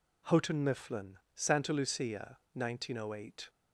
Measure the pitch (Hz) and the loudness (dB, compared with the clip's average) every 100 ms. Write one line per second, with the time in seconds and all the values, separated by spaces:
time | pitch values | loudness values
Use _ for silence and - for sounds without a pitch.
0 | _ _ - 165 - 151 143 127 - 117 | _ _ 4 4 6 2 2 0 -4 -6
1 | 98 95 _ - - 147 139 147 131 - | -6 -16 _ -6 2 4 4 0 0 -2
2 | 123 101 104 - _ 127 120 120 - 117 | -2 -4 -8 -16 _ -4 -4 -4 -6 -4
3 | 107 107 104 - - _ _ | -4 -6 -10 -14 -18 _ _